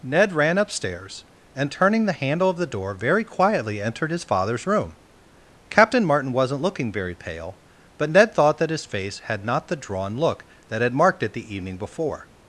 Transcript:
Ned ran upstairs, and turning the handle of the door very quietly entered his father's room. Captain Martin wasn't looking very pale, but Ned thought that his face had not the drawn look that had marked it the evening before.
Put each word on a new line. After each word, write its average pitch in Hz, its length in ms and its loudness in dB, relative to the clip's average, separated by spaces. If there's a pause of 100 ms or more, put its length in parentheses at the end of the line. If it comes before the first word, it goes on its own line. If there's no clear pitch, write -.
Ned 180 300 2
ran 156 240 2
upstairs, 98 680 -6 (280)
and 139 180 -2
turning 214 340 2
the 190 80 0
handle 156 380 0
of 175 80 -4
the 175 80 -2
door 101 280 -6
very 143 300 0
quietly 143 580 0
entered 113 300 -4
his 170 120 -6
father's 104 420 -2
room. 175 300 -2 (720)
Captain 220 380 6
Martin 143 260 0
wasn't 131 300 0
looking 156 300 -2
very 92 220 -4
pale, 82 460 -12 (380)
but 151 120 0
Ned 202 240 6
thought 151 240 4
that 160 120 -2
his 156 160 -6
face 98 340 -8
had 104 240 -6
not 123 240 -2
the 175 80 -4
drawn 98 400 -6
look 139 300 -2 (220)
that 110 140 -4
had 123 120 2
marked 175 280 4
it 107 120 -4
the 104 200 -10
evening 92 240 -8
before. 104 520 -8 (180)